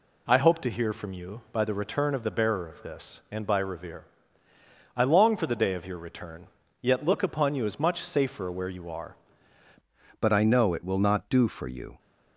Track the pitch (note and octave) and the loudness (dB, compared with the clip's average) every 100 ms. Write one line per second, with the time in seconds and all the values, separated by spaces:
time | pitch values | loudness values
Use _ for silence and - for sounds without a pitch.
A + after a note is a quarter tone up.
0 | _ _ - B2+ D3 D#3+ B2 G#2 A2 G#2+ | _ _ 2 6 6 4 -2 -2 -2 -2
1 | G2 F#2 F2+ A2+ - A2+ G#2+ G2+ G2+ - | -8 -8 -10 -12 -6 -2 0 -2 -2 -2
2 | D3 C#3 A2+ F#2 A2+ G2+ E2+ D#2+ - D#2+ | 0 -2 -2 0 0 0 -6 -10 -14 -12
3 | - - _ A2 G#2 G2+ G2 F2 F2 E2 | -12 -14 _ -8 -2 0 0 -6 -10 -12
4 | - _ _ _ _ _ _ - _ - | -16 _ _ _ _ _ _ -20 _ -2
5 | C3 E3 A3+ A3 C#3+ A2+ G#2 F#2 F2+ F2 | 4 6 6 2 -2 0 0 0 -6 -10
6 | E2 - F2 E2 F2 _ _ _ B2 B2+ | -10 -12 -12 -12 -16 _ _ _ 0 0
7 | D3 G3 F3 D#3 C#3+ C#3+ G#2+ - D#3+ F3+ | 0 0 -2 0 0 0 -2 0 0 0
8 | - D3 C3+ - F#2 F2+ F#2 F2+ E2+ D#2+ | -2 0 -2 -2 -6 -4 -6 -6 -8 -10
9 | E2 - _ _ _ _ _ - _ _ | -10 -16 _ _ _ _ _ -20 _ _
10 | - - A2 G2+ G#2+ B2 G#2+ E2 F2+ F#2+ | -20 -2 2 4 6 4 4 0 -2 2
11 | G2+ G#2 _ C3 A#2 - B1+ B1+ G#1+ - | 2 2 _ 2 2 0 -8 -8 -10 -14
12 | _ _ _ | _ _ _